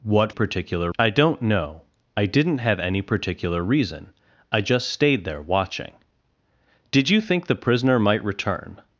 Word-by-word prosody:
"What 105 Hz, 0 st, +2 dB
particular?" 90 Hz, -5 st, -3 dB
"I 115 Hz, -1 st, +5 dB
don't 150 Hz, +8 st, +3 dB
know. 85 Hz, -8 st, -2 dB, 0.3 s
I 100 Hz, -1 st, +2 dB
didn't 145 Hz, -, +2 dB
have 110 Hz, -5 st, +1 dB
any 90 Hz, +2 st, -1 dB
particular 90 Hz, -4 st, -3 dB
reason. 100 Hz, -, -1 dB, 0.4 s
I 110 Hz, -, +3 dB
just 125 Hz, +4 st, 0 dB
stayed 145 Hz, -3 st, +2 dB
there 75 Hz, -2 st, -7 dB
watching." 95 Hz, +4 st, -3 dB, 1.0 s
"Did 135 Hz, +3 st, +4 dB
you 215 Hz, +2 st, +5 dB
think 180 Hz, -4 st, -1 dB
the -, -, +2 dB
prisoner 125 Hz, +1 st, +2 dB
might 105 Hz, 0 st, +2 dB
return?" 100 Hz, -1 st, -5 dB
105 Hz, 155 wpm, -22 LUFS, 95-130 Hz, 1.0 s, I